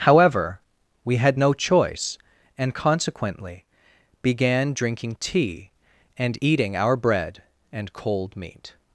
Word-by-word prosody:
However, 140 - +6 0.4
we 125 +1 +1
had 135 +2 +3
no 140 +1 +4
choice 175 +5 +1 0.4
and 130 -1 -2
consequently 110 - -3 0.6
began 130 +2 +2
drinking 115 -2 -4
tea 100 - -3 0.5
and 120 -2 -2
eating 135 -9 +1
our 120 +7 +2
bread 105 -9 -1 0.3
and 105 -3 -8
cold 100 -4 -5
meat. 90 -4 -15
120 Hz, 115 wpm, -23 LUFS, 100-140 Hz, 0.6 s, However